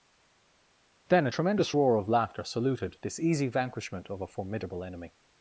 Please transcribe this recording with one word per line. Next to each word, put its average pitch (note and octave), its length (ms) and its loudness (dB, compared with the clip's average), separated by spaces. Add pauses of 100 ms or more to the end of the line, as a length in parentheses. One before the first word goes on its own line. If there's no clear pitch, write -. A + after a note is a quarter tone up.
(1080)
Then F3+ 160 6
a B2 60 2
tremendous D#3+ 480 0
roar C3+ 220 6
of G2+ 120 0
laughter A2 360 0
saluted A#2+ 580 -2
this - 160 -8
easy D#3+ 300 2
vanquishment A#2 600 -4
of G2 140 -6
a F2+ 60 -6
formidable F#2+ 560 -6
enemy. F2 300 -12 (260)